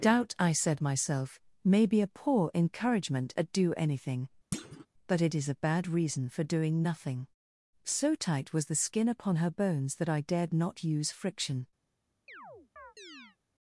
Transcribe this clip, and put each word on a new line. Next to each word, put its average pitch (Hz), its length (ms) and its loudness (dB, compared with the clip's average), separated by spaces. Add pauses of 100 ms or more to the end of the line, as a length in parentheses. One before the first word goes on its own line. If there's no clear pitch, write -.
"Doubt," 226 380 4
I 175 120 4
said 156 300 0
myself, 139 600 -2 (200)
"may 202 240 6
be 208 140 4
a 202 80 2
poor 220 460 0
encouragement 170 800 0
at 165 160 -2
do 180 220 2
anything, 135 560 -4 (760)
but 180 120 2
it 165 140 2
is 143 160 -2
a 139 60 -2
bad 170 320 0
reason 156 420 -2
for 170 140 -4
doing 160 360 0
nothing." 147 460 -4 (580)
So 302 300 0
tight 156 400 -2
was 156 120 0
the 156 100 -4
skin 226 320 0
upon 202 300 0
her 170 120 2
bones 160 460 -2
that 160 120 -2
I 151 140 0
dared 170 320 0
not 170 300 -2
use 151 260 0
friction. 139 560 -6 (2000)